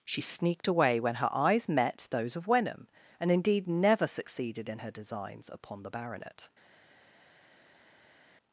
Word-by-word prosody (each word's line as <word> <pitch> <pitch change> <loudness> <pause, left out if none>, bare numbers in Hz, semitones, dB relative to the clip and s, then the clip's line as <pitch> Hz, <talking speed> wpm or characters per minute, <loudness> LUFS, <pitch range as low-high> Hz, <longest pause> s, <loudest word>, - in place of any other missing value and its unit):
She - - -2
sneaked 170 +1 0
away 160 -10 +4
when 120 0 -1
her - - 0
eyes 215 +2 +3
met 125 -7 +1
those 120 +4 -3
of 170 - -10
Wenham, 245 -3 +1 0.3
and 170 +1 0
indeed 185 +2 +3
never 175 +1 +4
succeeded 115 -5 -6
in 110 +1 -8
her 110 -1 -10
designs 105 -1 -10
upon 100 -1 -14
the 100 - -12
Baronet. 115 -3 -9
155 Hz, 140 wpm, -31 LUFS, 115-180 Hz, 0.3 s, away